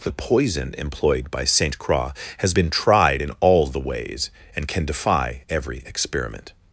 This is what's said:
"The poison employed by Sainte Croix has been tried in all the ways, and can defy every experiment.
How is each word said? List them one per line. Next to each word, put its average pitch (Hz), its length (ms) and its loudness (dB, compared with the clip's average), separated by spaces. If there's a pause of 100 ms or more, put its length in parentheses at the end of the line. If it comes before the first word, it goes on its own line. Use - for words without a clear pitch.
"The - 80 -2
poison 101 640 -2
employed 69 520 0
by 65 140 -6
Sainte 69 340 0
Croix 69 360 -2 (260)
has 92 140 0
been 85 200 2
tried 78 520 4
in 71 100 -4 (100)
all 85 280 6
the 67 120 -4
ways, 64 500 -6 (260)
and 73 120 -6
can 85 160 -2
defy 71 640 0
every 65 360 -4
experiment. - 680 -6 (200)